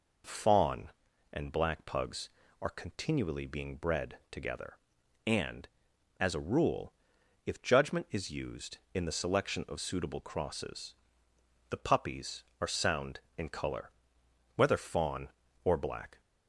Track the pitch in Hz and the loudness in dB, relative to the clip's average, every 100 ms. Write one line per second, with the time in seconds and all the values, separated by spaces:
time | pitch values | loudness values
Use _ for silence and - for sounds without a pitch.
0 | _ _ - - 110 104 76 60 - _ | _ _ -12 2 6 8 6 0 -8 _
1 | _ _ _ - 71 78 80 80 - 69 | _ _ _ -8 -2 0 0 0 -2 -2
2 | 64 - - _ _ _ 98 - 90 - | -2 -6 -14 _ _ _ -6 -6 -12 -6
3 | - 156 87 71 67 71 69 67 85 78 | 0 0 0 -2 -4 -6 -6 -4 0 0
4 | 64 - _ - 64 62 - - _ _ | -2 -12 _ -8 -6 -6 -10 -14 _ _
5 | _ _ 110 110 67 60 - _ _ _ | _ _ 0 2 0 -8 -16 _ _ _
6 | _ _ 95 78 73 139 131 50 50 _ | _ _ 0 0 0 2 2 0 -8 _
7 | _ _ _ _ - - - 123 147 170 | _ _ _ _ -8 -6 6 6 6 -2
8 | - 107 - 71 64 60 - - _ 95 | -2 -6 -4 -6 -6 -10 -12 -16 _ -4
9 | 82 - 90 98 - 92 - - - 92 | -2 -2 2 0 0 -6 -6 -8 -4 -4
10 | 82 69 - - 69 - - - - _ | -4 -6 -6 -4 -4 -6 -10 -10 -16 _
11 | _ _ _ _ _ _ _ - - 135 | _ _ _ _ _ _ _ -6 2 2
12 | - 67 - - _ _ 87 - 98 78 | 2 -8 -10 -14 _ _ -2 2 2 2
13 | 67 67 _ - 80 - 73 65 - _ | -2 -10 _ -8 -8 -4 -4 -4 -10 _
14 | _ _ _ _ _ - 143 92 - 90 | _ _ _ _ _ 4 4 4 2 2
15 | 78 67 67 _ _ _ 92 80 69 58 | 2 0 -10 _ _ _ 2 2 0 -6
16 | - - _ _ | -10 -20 _ _